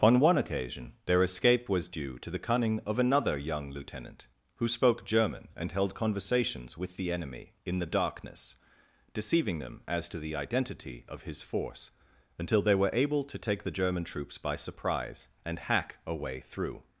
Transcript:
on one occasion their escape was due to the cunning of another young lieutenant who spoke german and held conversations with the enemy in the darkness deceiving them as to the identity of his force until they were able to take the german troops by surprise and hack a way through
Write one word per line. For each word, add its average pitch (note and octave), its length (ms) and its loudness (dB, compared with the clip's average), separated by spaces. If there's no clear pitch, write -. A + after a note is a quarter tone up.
on A#2+ 160 8
one E3 160 6
occasion B1+ 580 -4
their F2+ 160 6
escape A#2+ 480 4
was F2+ 180 2
due C2+ 320 -6
to - 120 -8
the F2 100 -4
cunning A2+ 460 0
of G#2+ 100 0
another B2 400 2
young D2 320 -4
lieutenant C2+ 580 -10
who A#2 120 0
spoke A#2 380 2
german G#2+ 500 2
and F2+ 160 -4
held G2 220 2
conversations A2 840 -2
with F2+ 220 -6
the F2+ 140 -2
enemy C#2 420 -6
in F2+ 100 0
the F2 80 0
darkness - 720 -4
deceiving A2 460 2
them A#1 280 -8
as E2+ 220 -2
to - 80 -4
the D#2 180 -4
identity C#2+ 720 -4
of - 160 -10
his D2+ 200 -6
force C#2+ 480 -4
until G2 240 2
they G#2 100 6
were G2 200 4
able C#3+ 300 2
to - 140 -8
take G#2 240 -2
the E2+ 160 -4
german F2+ 260 2
troops - 360 -6
by D2 160 -2
surprise C2 720 -4
and E2 240 -6
hack - 380 0
a E2+ 80 -2
way C#2 240 -4
through C#2 420 -6